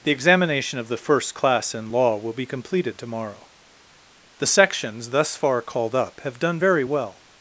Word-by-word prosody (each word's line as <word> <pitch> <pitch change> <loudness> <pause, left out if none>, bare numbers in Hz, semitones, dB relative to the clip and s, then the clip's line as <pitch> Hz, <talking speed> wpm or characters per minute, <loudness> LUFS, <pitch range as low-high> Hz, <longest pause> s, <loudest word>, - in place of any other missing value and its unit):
"The 150 - +2
examination 150 -3 +3
of 115 - -8
the 120 -1 -4
first - - 0
class - - +1
in 110 0 -10
law 120 -2 +3
will 115 +2 -7
be 130 +2 -7
completed 140 +8 -4
tomorrow. 110 -3 -10 0.9
The - - -3
sections 120 - +3
thus 150 +3 +1
far 125 -3 0
called 115 0 -5
up 130 -2 -2
have 130 -4 -9
done 170 0 -1
very 180 -4 +3
well. 140 +2 -5
130 Hz, 180 wpm, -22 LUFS, 115-150 Hz, 0.9 s, examination